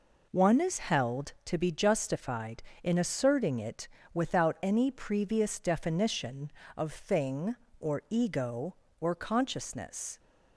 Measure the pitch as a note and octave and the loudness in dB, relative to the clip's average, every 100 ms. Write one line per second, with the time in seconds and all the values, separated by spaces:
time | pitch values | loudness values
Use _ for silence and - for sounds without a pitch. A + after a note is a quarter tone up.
0 | _ _ _ F3+ F#3+ B3 F#4 - - D3+ | _ _ _ 6 8 8 4 -2 2 2
1 | A#2+ B2+ C#3+ - - E3+ F3+ D#3 G3+ G#3+ | 2 -2 -6 -12 -6 0 0 2 2 2
2 | - D#3 - A#2 A2+ A#2 - - F3+ F3 | 0 -4 -4 -6 -6 -10 -14 -6 0 2
3 | F3 - C4+ C#4+ G#3+ B2 G#2+ - - - | 0 2 4 4 2 0 -4 -8 -16 -18
4 | - E3+ E3 F#3 D#3+ - F#3+ G#3+ C4 - | -6 -4 0 4 2 2 0 2 0 -2
5 | - G#3 G3+ A3 G#3 - - D#3+ E3+ D#3+ | -4 -2 0 0 0 -2 -2 -2 0 0
6 | A3 - A#2+ C3+ D3 - - - D#3 - | 0 -2 -8 -8 -12 -12 -18 -8 -6 -8
7 | - F#3 C3+ C3+ F#3 A#3+ _ - D#3 D3 | -2 0 0 -4 -4 -6 _ -8 -4 -4
8 | _ A3+ A#3+ D3+ B2 A#2+ D#3+ - _ _ | _ -2 0 -2 -4 -6 -8 -10 _ _
9 | E3 F3 - A3+ C4 C#3+ - - F2+ - | -4 -4 -2 0 0 -4 -8 -10 -10 -10
10 | - - _ _ _ | -12 -14 _ _ _